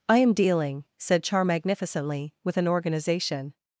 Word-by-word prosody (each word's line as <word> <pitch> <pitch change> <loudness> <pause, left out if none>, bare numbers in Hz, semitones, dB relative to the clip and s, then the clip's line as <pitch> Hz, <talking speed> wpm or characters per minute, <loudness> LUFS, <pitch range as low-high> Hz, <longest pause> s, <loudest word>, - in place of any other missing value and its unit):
"I 225 - +8
am 245 -2 +6
dealing," 160 -8 +1
said 175 -2 +2
Char 190 +1 +1
magnificently, 165 -5 -2
"with 180 0 -3
an 180 -1 +2
organization." 165 -4 -1
170 Hz, 140 wpm, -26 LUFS, 150-185 Hz, -, I